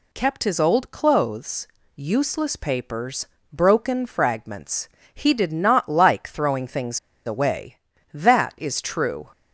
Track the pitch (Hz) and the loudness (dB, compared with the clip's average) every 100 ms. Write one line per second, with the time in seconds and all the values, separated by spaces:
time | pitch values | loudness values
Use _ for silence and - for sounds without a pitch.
0 | _ - 262 - 214 165 160 240 - - | _ -4 -4 -2 -4 2 2 2 0 0
1 | 302 254 117 107 - - - _ _ - | 2 4 2 -4 -8 -10 -12 _ _ -12
2 | 143 233 285 - 302 - 151 127 - 113 | -2 0 0 -4 -4 -4 -4 -4 -4 -8
3 | 123 - - _ _ 147 180 226 240 254 | -6 -8 -12 _ _ 2 4 4 2 -4
4 | 247 - 135 113 110 101 - - - _ | -4 0 0 0 -8 -12 -8 -8 -8 _
5 | _ - 294 247 175 160 202 247 - 151 | _ -4 -2 0 0 0 2 2 2 4
6 | 180 107 - - 147 135 127 147 123 120 | 4 4 -6 -4 -2 -2 -4 -6 -4 -8
7 | _ _ 120 110 139 90 - _ _ _ | _ _ -8 -2 -2 -2 -8 _ _ _
8 | _ 147 196 240 123 - 151 - - - | _ 2 4 4 2 -6 -6 -6 -6 -4
9 | 131 76 76 _ _ | -2 -4 -12 _ _